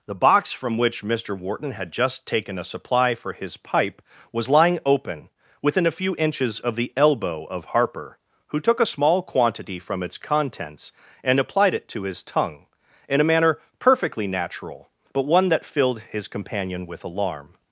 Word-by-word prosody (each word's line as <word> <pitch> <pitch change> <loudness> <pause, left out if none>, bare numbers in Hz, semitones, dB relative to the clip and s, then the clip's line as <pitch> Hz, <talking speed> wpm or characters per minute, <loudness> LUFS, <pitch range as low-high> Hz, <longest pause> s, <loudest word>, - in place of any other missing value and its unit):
The - - -7
box - - +5
from 120 -3 -3
which 120 -2 +1
Mister 110 -1 -2
Wharton 95 +10 -6
had 95 -8 -8
just 130 +7 -1
taken 100 -3 -2
a 90 - -5
supply 125 +6 +1
for 115 - -8
his - - -10
pipe - - -1 0.3
was 115 +1 -3
lying 165 +4 +6
open, 140 - 0 0.3
within 160 +5 +2
a 165 -1 +1
few 190 0 -1
inches 135 -8 -1
of 120 -2 -3
the 120 +1 -2
elbow 115 - +3
of - - -8
Harper, - - -1 0.3
who 150 - -2
took 230 +10 +2
a 235 - +6
small 160 +2 +2
quantity 120 - 0
from 90 +1 -6
its 90 - -6
contents, 130 - -3 0.3
and 130 +1 +3
applied 195 +8 +3
it - - -4
to 105 -4 -6
his 95 -2 -5
tongue, 75 - -3 0.4
in 140 +1 +3
a 150 - +4
manner 160 -1 +4 0.2
perfectly 175 - +3
natural, 95 -2 -6 0.3
but 135 0 0
one 180 +5 +5
that 165 -2 +1
filled 130 -6 0
his 105 -1 -6
companion 95 -3 -5
with 85 - -12
alarm. 90 -6 -5
125 Hz, 180 wpm, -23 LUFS, 100-150 Hz, 0.4 s, lying